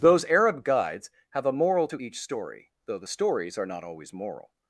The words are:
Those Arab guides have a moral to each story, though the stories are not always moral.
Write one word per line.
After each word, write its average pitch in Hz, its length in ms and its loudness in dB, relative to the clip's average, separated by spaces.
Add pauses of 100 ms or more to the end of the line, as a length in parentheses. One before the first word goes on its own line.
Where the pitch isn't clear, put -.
Those 165 240 8
Arab 180 380 2
guides 101 480 0 (180)
have 135 160 -6
a 139 60 4
moral 165 360 2
to 147 120 -10
each 123 220 -12
story, 80 500 -10 (160)
though 101 140 -6
the 92 80 -14
stories 107 520 -2
are 98 80 -2
not 87 200 -10
always 80 260 -14
moral. 95 400 -10 (180)